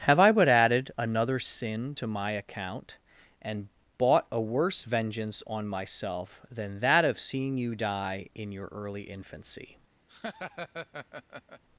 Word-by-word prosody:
Have 145 - +8
I 195 +4 +10
but 200 -9 +6
added 120 +2 +6
another 115 +2 0
sin 120 +2 -2
to 120 - -5
my 105 -1 -3
account 100 -2 -8 0.5
and 105 -2 -7 0.3
bought - - +5
a 115 - -1
worse 130 - +1
vengeance 110 -2 -3
on 110 -2 -6
myself 95 -1 -5
than 105 -5 -8
that 170 +8 +7
of - - +1
seeing 135 0 -3
you 120 -2 -3
die 100 -3 -4
in 105 -2 -9
your 100 -2 -10
early 100 0 -9
infancy? 100 -1 -11
110 Hz, 130 wpm, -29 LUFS, 100-120 Hz, 0.5 s, I